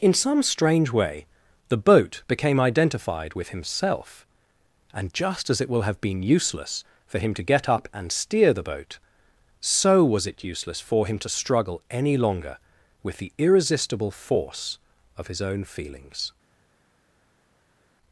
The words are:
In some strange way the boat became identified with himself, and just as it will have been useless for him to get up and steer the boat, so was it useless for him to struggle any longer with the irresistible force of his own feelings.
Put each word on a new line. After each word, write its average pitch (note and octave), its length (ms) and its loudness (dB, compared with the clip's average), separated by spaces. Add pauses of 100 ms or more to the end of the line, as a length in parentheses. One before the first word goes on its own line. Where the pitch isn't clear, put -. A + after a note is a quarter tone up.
In F#3 140 6
some C#4+ 260 2
strange D#3+ 500 2
way D#2+ 360 0 (400)
the B2 100 0
boat F3 500 4
became C#3 320 0
identified A#2 760 0
with F2+ 160 -8
himself, - 800 -6 (640)
and F#2+ 180 -8
just F#3 380 -4
as B2+ 100 0
it B2+ 120 -4
will A#2 100 0
have G2+ 200 -2
been F#2+ 200 -2
useless G#2 640 0 (240)
for - 100 -8
him G#2+ 160 -2
to F#2+ 80 -6
get C3+ 260 2
up A#2 280 0
and G2+ 160 -10
steer G#3 420 2
the F2+ 160 -4
boat, C#2+ 300 -12 (600)
so F#3+ 420 4
was G#2+ 240 2
it - 160 -10
useless F2 380 -8
for A2 260 0
him G#2+ 140 -4
to - 80 -10
struggle G2+ 600 -2
any C#3 280 0
longer F#2 400 -2 (480)
with F#2+ 140 -6
the F#2+ 200 -10
irresistible D3 720 2
force - 720 -6 (360)
of F#2+ 120 -12
his F2 120 -8
own G2 220 -4
feelings. C#2 720 -12 (1800)